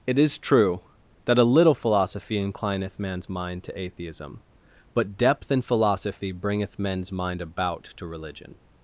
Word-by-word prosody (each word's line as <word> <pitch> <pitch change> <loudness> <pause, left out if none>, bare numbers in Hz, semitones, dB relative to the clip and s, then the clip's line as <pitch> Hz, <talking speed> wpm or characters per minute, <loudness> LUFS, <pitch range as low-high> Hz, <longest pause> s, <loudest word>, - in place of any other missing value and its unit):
It 125 +1 0
is 145 0 +5
true, 95 -4 +3 0.4
that 120 0 +4
a 120 - +8
little 155 +6 +7
philosophy 100 0 0
inclineth 100 -1 -4
man's 95 -3 -6
mind 90 -1 -6
to - - -10
atheism; 90 -3 -10 0.5
but 100 0 -1
depth 135 +3 +2
in 130 -2 +3
philosophy 105 -4 0
bringeth 100 +2 -4
men's 95 -1 -4
mind 90 -1 -4
about 85 +1 -4
to - - -11
religion. 80 -3 -13
95 Hz, 150 wpm, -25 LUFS, 90-105 Hz, 0.5 s, a